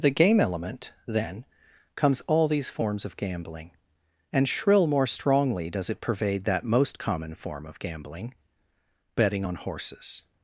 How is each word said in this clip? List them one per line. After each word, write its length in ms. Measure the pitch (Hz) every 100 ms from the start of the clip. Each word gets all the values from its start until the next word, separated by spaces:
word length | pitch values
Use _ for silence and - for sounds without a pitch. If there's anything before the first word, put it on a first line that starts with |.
The 80 | 143
"game" 300 | 135 180 220
element, 540 | 104 85 87 - - _ -
then, 360 | 110 82 101 - _ _ _ _ -
comes 260 | 143 135 -
all 200 | 160 156
these 220 | 151 131
forms 340 | - 110 104
of 120 | 98 -
gambling, 560 | 98 90 82 80 82 _ _ _ _ _ _
and 160 | 170 143
shrill 380 | - - 202 165
more 220 | 143 135
strongly 640 | - 143 139 139 95 85
does 180 | 98 90
it 100 | 107
pervade 440 | - 101 104 98
that 200 | 95 92
most 360 | 113 120 139 -
common 340 | - 82 80
form 320 | 80 92 73 78
of 140 | -
gambling, 560 | 90 80 76 82 117 _ _ _ _ _ _ _ _ -
betting 280 | 104 98
on 140 | 95
horses. 680 | 85 - 78 - - - - _ _